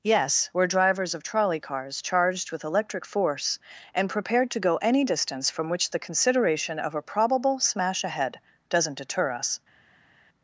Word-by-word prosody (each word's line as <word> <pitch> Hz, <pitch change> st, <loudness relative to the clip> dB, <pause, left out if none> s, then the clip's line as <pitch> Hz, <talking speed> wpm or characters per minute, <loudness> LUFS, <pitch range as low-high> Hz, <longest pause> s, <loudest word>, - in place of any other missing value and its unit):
Yes, 210 Hz, -11 st, +3 dB
we're 185 Hz, +1 st, +3 dB
drivers 185 Hz, 0 st, +2 dB
of 165 Hz, -, -8 dB
trolley 200 Hz, -3 st, 0 dB
cars 135 Hz, +1 st, -6 dB
charged 185 Hz, 0 st, +1 dB
with 160 Hz, -1 st, -8 dB
electric 200 Hz, +8 st, -2 dB
force 180 Hz, -9 st, -1 dB, 0.3 s
and 190 Hz, +1 st, 0 dB
prepared 235 Hz, +5 st, +1 dB
to 230 Hz, -, -3 dB
go 180 Hz, -5 st, +2 dB
any 250 Hz, +6 st, +3 dB
distance 135 Hz, -, 0 dB
from 160 Hz, 0 st, -5 dB
which 175 Hz, +1 st, 0 dB
the 170 Hz, -, -2 dB
consideration 165 Hz, -, +1 dB
of 155 Hz, 0 st, -4 dB
a 150 Hz, -, -4 dB
probable 260 Hz, -, +1 dB
smash 185 Hz, -6 st, +1 dB
ahead 155 Hz, -8 st, -3 dB, 0.3 s
doesn't 160 Hz, -5 st, +2 dB
deter 140 Hz, -, -2 dB
us." -, -, -2 dB
180 Hz, 160 wpm, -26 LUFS, 155-210 Hz, 0.3 s, Yes